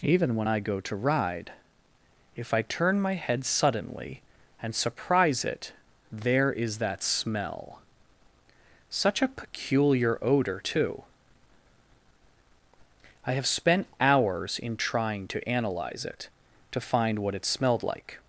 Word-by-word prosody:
Even 165 -6 +3
when 110 0 -1
I 110 -1 +1
go 100 -1 -3
to 95 - -6
ride, 100 - -1 0.9
if 120 -1 -9
I 115 - +4
turn 180 - +1
my 190 0 0
head 130 -7 -2
suddenly - - 0 0.4
and 115 0 -5
surprise 150 +6 +2
it, - - -6 0.4
there 125 +5 +2
is 110 -2 -3
that 95 -4 -3
smell! 105 -3 -2 1.1
Such 200 +6 +1
a 265 - +3
peculiar 135 - +1
odor, 140 -2 +2
too! - - -1 2.2
I 125 - -1
have 130 -1 -1
spent 170 +7 +3
hours 130 -9 +3
in 115 -2 -6
trying 110 -5 -2
to - - -6
analyze 110 -8 -2
it, - - -11 0.4
to - - -2
find 115 -3 0
what 100 -1 -2
it 95 - -5
smelled 125 -4 +2
like. - - -6
120 Hz, 130 wpm, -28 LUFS, 110-140 Hz, 2.2 s, I